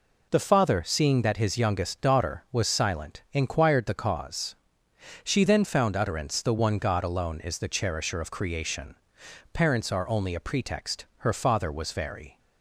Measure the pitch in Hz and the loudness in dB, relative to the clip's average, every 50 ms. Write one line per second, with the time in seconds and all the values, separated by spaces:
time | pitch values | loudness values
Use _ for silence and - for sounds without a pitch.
0 | _ _ _ _ _ _ - 147 - - 202 196 190 - 113 90 85 - - - | _ _ _ _ _ _ 0 0 4 6 6 6 6 4 2 0 0 -2 0 2
1 | 156 143 135 127 107 110 104 - 113 98 - 120 117 107 101 90 87 - - _ | 4 4 4 4 2 2 2 2 0 0 0 0 0 0 2 0 -2 -4 -6 _
2 | - 135 135 131 90 76 69 92 _ _ - 120 110 - - - 123 101 90 76 | 2 4 4 4 2 0 -4 -8 _ _ -2 0 0 2 2 0 0 0 0 -4
3 | 76 73 _ - _ _ - 143 135 - - - 160 160 147 127 107 - 101 - | -8 -12 _ -20 _ _ -2 -2 -2 0 2 4 4 4 4 2 0 -2 -6 -2
4 | - 110 87 71 71 65 - - - - - _ _ _ _ _ _ _ _ _ | -2 -2 -2 -2 -6 -10 -10 -10 -10 -10 -12 _ _ _ _ _ _ _ _ _
5 | - - - - _ - - 202 196 156 208 214 202 - - 147 123 107 92 98 | -20 -20 -20 -12 _ 0 2 4 6 6 6 4 4 2 2 2 2 2 0 0
6 | 104 - 82 78 73 73 - - - 127 117 107 117 107 107 98 - 104 90 87 | -2 -2 -2 -4 -6 -4 -6 -4 0 0 2 2 2 2 2 2 2 0 0 0
7 | 92 90 87 92 87 82 78 78 - 87 82 - - - - - 113 95 78 78 | 0 -2 -2 -2 -2 -2 -4 -6 -6 -8 -6 -6 -6 -4 -4 -2 -2 -2 -4 -4
8 | - - - 85 80 - - - 104 87 82 82 78 - - - 69 - - _ | -4 -4 -4 -4 -6 -6 -6 -6 -4 -4 -4 -4 -4 -6 -8 -8 -10 -14 -18 _
9 | _ _ _ _ - - - - _ - _ - 170 156 131 113 - - 104 95 | _ _ _ _ -20 -20 -20 -20 _ -12 _ 0 2 2 2 0 -2 -2 -4 -4
10 | 90 - 113 107 95 92 85 80 _ - - 135 - - 82 - _ - - - | -2 0 -2 0 0 -2 -4 -6 _ -4 -4 -4 -4 -4 -8 -8 _ -8 -10 -10
11 | - _ _ _ - 120 104 - - 135 113 107 95 80 71 76 78 - - 104 | -10 _ _ _ -2 -2 -2 2 2 2 2 2 0 -4 -4 -6 -6 -6 -4 -6
12 | 78 69 - - - - _ _ _ _ _ _ | -6 -6 -8 -12 -16 -20 _ _ _ _ _ _